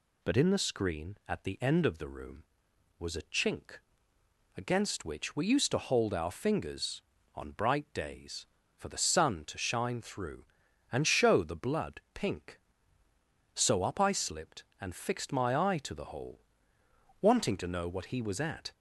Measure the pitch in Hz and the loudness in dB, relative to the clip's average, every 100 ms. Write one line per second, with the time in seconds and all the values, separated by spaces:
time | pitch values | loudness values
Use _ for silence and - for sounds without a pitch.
0 | _ _ - 95 180 196 - - 92 78 | _ _ 2 4 4 4 0 0 -2 -2
1 | 82 104 - 87 - 95 127 165 143 78 | -8 -12 -8 -6 -6 -2 2 4 2 0
2 | 73 67 65 69 - _ _ _ _ _ | -8 -8 -12 -14 -20 _ _ _ _ _
3 | 85 82 - - 220 170 - - _ _ | -6 -6 -4 0 0 -2 -8 -20 _ _
4 | _ _ _ _ _ - - 185 202 - | _ _ _ _ _ -14 0 2 2 -4
5 | 80 73 - - 190 277 - 107 - 123 | -6 -6 -6 -2 2 4 4 0 2 2
6 | 110 92 82 - 214 208 82 69 - - | 4 0 -2 -2 0 0 -2 -6 -8 -8
7 | _ _ _ - 73 71 110 147 147 - | _ _ _ -12 -12 0 2 2 0 -6
8 | 76 65 71 - - _ _ _ 82 - | -6 -10 -14 -14 -14 _ _ _ -10 -2
9 | - - 156 85 73 - - 120 120 120 | 2 4 4 2 -8 -6 -2 -2 -2 -4
10 | - - 82 62 - _ _ _ _ 120 | -8 -8 -8 -8 -18 _ _ _ _ 0
11 | 156 - 240 151 80 82 123 151 78 - | 4 6 6 6 4 -4 -2 -2 -4 -10
12 | _ - 202 80 - - _ _ _ _ | _ -4 -4 -4 -10 -20 _ _ _ _
13 | _ _ _ _ _ - - 101 104 - | _ _ _ _ _ -2 2 4 2 2
14 | 196 196 - 78 78 - - _ 95 - | 2 2 -4 -6 -12 -18 -20 _ -10 -6
15 | - - - 139 123 135 190 175 - 73 | -6 -4 -2 0 2 2 2 0 -4 -10
16 | 71 71 62 64 _ _ _ _ _ _ | -8 -8 -10 -14 _ _ _ _ _ _
17 | _ _ 196 247 - 98 87 90 87 92 | _ _ 4 6 2 -2 -2 -2 -2 -4
18 | - 127 110 95 156 - - _ | -4 -4 -2 -2 -4 -4 -12 _